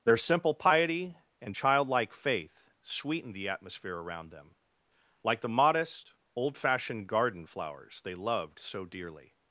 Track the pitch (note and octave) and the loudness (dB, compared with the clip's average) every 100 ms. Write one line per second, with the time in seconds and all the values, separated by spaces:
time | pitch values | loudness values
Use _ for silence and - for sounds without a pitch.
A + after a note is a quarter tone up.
0 | - A2+ - E3+ E3+ D3+ - D#3 E3 E3 | 6 4 4 4 4 4 4 6 4 -2
1 | F3+ E3+ _ _ - G2+ C3+ C#3 C3+ B2+ | -6 -12 _ _ -10 0 4 4 4 2
2 | A2+ - C#3+ A2 D#2 _ _ _ - - | 0 -2 0 0 -4 _ _ _ -10 -8
3 | C#3+ E3 - G2 G2 F#2+ F#2+ - F#2+ F2 | -4 -6 -6 -8 -6 -6 -10 -12 -8 -8
4 | E2+ E2+ D#2+ D#2+ C#2+ _ _ _ _ _ | -8 -10 -12 -18 -20 _ _ _ _ _
5 | _ _ A2+ A#2 A#2+ A#2 D3 D#3+ D#3+ - | _ _ -2 -2 0 4 4 4 -2 -8
6 | - _ _ - C#3 C#3 C#3 B2+ - A2+ | -20 _ _ -4 -4 -2 0 0 -2 -8
7 | F#2+ A2 A#2+ F2+ E2 F#2+ D#2 C#2 A1 - | -2 0 0 -2 -12 -8 -8 -10 -16 -12
8 | G2 F2+ G#2 A2+ D#2 - - G2+ F2+ F#2 | -10 -6 -4 -4 -4 -12 -12 -10 -10 -10
9 | F2 D#2 B1+ _ _ | -12 -14 -20 _ _